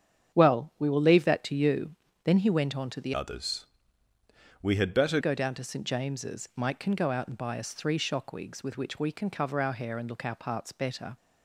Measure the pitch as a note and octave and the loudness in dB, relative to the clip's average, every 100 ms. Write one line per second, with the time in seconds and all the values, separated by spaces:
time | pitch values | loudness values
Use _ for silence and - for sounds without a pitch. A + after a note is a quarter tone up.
0 | _ _ _ - D#3+ A#2+ D3 _ D3 C#3+ | _ _ _ 6 8 6 -4 _ 0 4
1 | D3+ F3 E3 - - C#3+ D3 C#3 - - | 8 8 6 0 0 0 2 2 -4 -12
2 | _ _ - F#3+ G#3 D#3+ C#3 C#3 C3 B2+ | _ _ 4 4 6 2 0 -4 -6 -6
3 | C3 C3+ - - - - - _ _ _ | -4 -4 -4 -8 -8 -10 -12 _ _ _
4 | _ _ _ _ - _ G2 G2+ F#2+ B2 | _ _ _ _ -20 _ 0 2 2 2
5 | D3 D#3 D#3 C#3 C3 B2+ B2+ C#3 - B2 | 2 2 0 0 -2 -4 -10 -8 -4 -4
6 | C#3 C3 - A#2 - - B2 D3 - G3 | -4 -6 -8 -10 -12 -4 -4 -2 -4 0
7 | D#3+ B2+ - B2+ A#2+ A#2 A2+ - D#3 D#3 | 0 -2 -6 -8 -6 -6 -8 -4 -2 -2
8 | - C#3 - F#2+ - - C3+ C#3+ B2+ - | -2 -4 -6 -12 -12 -10 -8 -6 -8 -4
9 | D3+ - G#3 - C#3+ C#3+ C3+ A#2+ A#2 A#2 | -4 -2 -6 -4 -2 0 -2 -4 -6 -6
10 | A#2 A#2 B2 A2+ - A2+ - - C3 - | -6 -6 -6 -6 -6 -6 -8 -6 -6 -4
11 | - C#3 _ _ | -12 -14 _ _